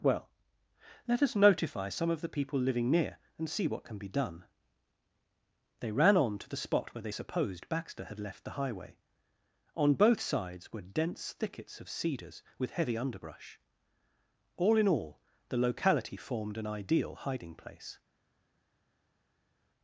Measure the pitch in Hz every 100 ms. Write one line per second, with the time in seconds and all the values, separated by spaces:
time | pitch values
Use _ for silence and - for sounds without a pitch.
0 | 143 104 - _ _ _ _ _ - -
1 | - 240 277 202 202 190 151 - 98 -
2 | 170 160 165 143 139 139 127 120 120 165
3 | 101 - _ - 160 - 170 110 - 104
4 | 98 135 113 85 - _ _ _ _ _
5 | _ _ _ _ _ _ _ _ 117 107
6 | 175 202 123 101 - 131 - - - 117
7 | 104 104 165 180 120 90 - 160 165 -
8 | 95 104 104 - - - 135 101 90 -
9 | _ _ _ _ _ _ _ - 147 143
10 | 214 233 - 127 92 90 - 107 92 151
11 | 165 - - - - - - - 98 -
12 | 170 127 85 - _ _ 127 - 131 113
13 | 131 104 82 - - - _ _ _ _
14 | _ _ _ _ _ - 185 220 208 139
15 | 78 - _ _ _ 120 123 120 190 147
16 | - 101 - 117 110 107 107 107 98 160
17 | 82 76 139 131 82 80 85 85 - -
18 | _ _ _ _ _ _ _ _ _ _
19 | _ _ _ _ _ _ _ _